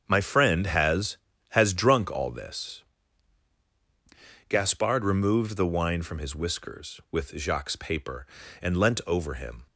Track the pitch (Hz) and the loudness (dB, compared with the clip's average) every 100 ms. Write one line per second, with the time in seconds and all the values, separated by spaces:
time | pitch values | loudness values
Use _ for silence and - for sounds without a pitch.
0 | - 98 98 143 135 82 98 82 78 82 | 2 0 2 4 4 4 2 2 2 2
1 | 107 - _ _ _ 117 107 90 117 131 | -2 -10 _ _ _ 2 2 4 4 4
2 | 92 67 64 58 50 - - - _ _ | 2 -4 -4 -6 -12 -12 -12 -14 _ _
3 | _ _ _ _ _ _ _ _ _ _ | _ _ _ _ _ _ _ _ _ _
4 | _ - - - _ 104 95 - 107 127 | _ -20 -20 -20 _ 0 2 0 0 2
5 | 101 98 98 113 110 101 90 85 85 85 | 2 2 4 2 0 0 0 2 0 -2
6 | 82 78 71 76 85 - - - - - | -4 -6 -6 -4 -4 -4 -8 -14 -16 -18
7 | _ 82 - 78 78 76 71 - - 78 | _ -6 -4 -6 -4 -4 -4 -10 -4 -6
8 | - 62 - - - - 90 90 107 120 | -4 -12 -14 -20 -20 -6 -2 4 4 2
9 | - 87 76 67 64 57 - | 0 -2 -2 -8 -10 -12 -20